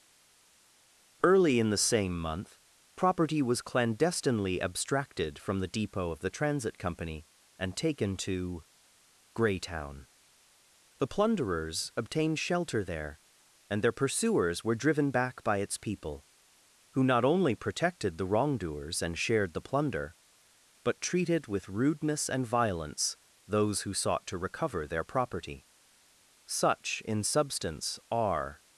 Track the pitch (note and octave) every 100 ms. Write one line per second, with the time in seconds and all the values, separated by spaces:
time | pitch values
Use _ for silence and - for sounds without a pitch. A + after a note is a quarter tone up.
0 | _ _ _ _ _ _ _ _ _ _
1 | _ _ E3+ F#3+ E3+ A#2+ A2 G2+ - A2+
2 | F#2+ F2 E2 E2 - - _ _ _ -
3 | F#3 F3 D#3 D#3 B2 A#2+ - C3 A#2+ G#2+
4 | D#3+ F3 C#3+ A#2 F#2+ F2+ F#2 F2+ - C#3
5 | C#3 - D#2+ C#2+ - F#2+ F#2+ A2+ G#2 G2+
6 | F2 D#2+ F#2 - D3+ D3 A2+ - F#2 E2+
7 | E2 D#2 - _ _ - F#2+ - D#3+ D3
8 | G#2 F#2 - F#2 F2+ F2 - _ _ _
9 | _ _ _ - A2+ F#2+ - E2+ C#2+ C#2
10 | C2+ _ _ _ _ _ _ _ _ _
11 | C3+ - G#3+ G#3+ A2 E2 D#2+ D#2+ - -
12 | A2 D#3 D#3 D#3 - F3 E3 A#2 F#2 E2
13 | D2+ D2 _ _ _ _ _ G#2 A#2 -
14 | C3+ - A3+ F3+ F2 F2 A2 A#2 D3 D3+
15 | C#3+ B2 B2+ - A#2 G2+ G2+ - A2+ F#2+
16 | D#2+ D2 _ _ _ _ _ _ _ C#3
17 | C3 B2 B2+ F3+ E3 G#2+ - - E3+ -
18 | G2 E2 F#2 G#2 D3 B2+ F2 D2 D2 -
19 | E2+ E2+ - A2 F#2+ F2+ - C3+ D3+ D#2+
20 | D2 - _ _ _ _ _ _ A#2+ -
21 | - F3+ E3+ E3 C#3+ G2 - G2 C3+ D#3+
22 | D#3 D3 - C3 A#2+ A#2+ A2+ E2+ D2+ -
23 | - - _ _ - G#2 G#2 G2 G#2 F#2+
24 | G#2+ F2 - F#2 F2+ - D#3+ F2+ D2+ E2
25 | D#2+ C3+ B2 F#2 - C#2 _ _ _ _
26 | _ _ _ _ - - D#3+ - - -
27 | - G#2+ G#2 D3 C#3+ - F#2 D2+ - -
28 | _ A#2 G#2+ D#2+ C#2 D2 _